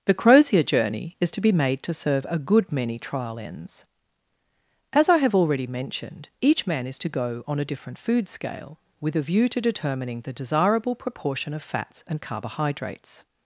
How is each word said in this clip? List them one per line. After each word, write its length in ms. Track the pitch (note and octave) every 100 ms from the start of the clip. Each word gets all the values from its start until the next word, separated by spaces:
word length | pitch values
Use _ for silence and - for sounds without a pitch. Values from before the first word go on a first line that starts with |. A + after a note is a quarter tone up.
The 100 | -
Crozier 480 | F#3 A#3 C4+ D4 F3+
journey 520 | C#3+ C3 A2 A2 E3+ _
is 80 | F3
to 100 | -
be 100 | G#3+
made 320 | F3+ C3+ C3+
to 100 | -
serve 320 | D#3+ D3+ C3+ C3
a 120 | E3+
good 320 | C3+ A3 F#3
many 260 | C#3+ A#2+ A#2
trial 400 | - C#3 A#2 A2+
ends. 480 | G2 E2 E3+ - _ _ _ _ _ _ _ _ _ _ _
As 160 | C#4+ D#4
I 100 | E4
have 180 | C4+
already 320 | G3 E3 C#3 B2
mentioned, 640 | B2+ C3 - - - C#3+ _
each 240 | C4+ D#4
man 220 | - D3 B2
is 100 | -
to 100 | E3
go 340 | C#3+ B2 A#2+ C3
on 120 | C#3+
a 60 |
different 340 | D3 C#3+ - -
food 280 | - A#3+ F#3+
scale, 520 | - - - - D#3 _ _
with 160 | D3+
a 60 | D#3
view 260 | C#3 F#3+ A#3+
to 120 | B3
determining 600 | A#3 A3 D3 C3 B2 A#2+
the 120 | C3+
desirable 600 | B2 B2 D3+ F#3 A3+ B3
proportion 580 | B3 - - C#3+ C3+ -
of 80 | D3+
fats 420 | - A2+ - - -
and 120 | D#3
carbohydrates. 1040 | - G#2+ A2 - D3+ C#3+ A2 - - - _ _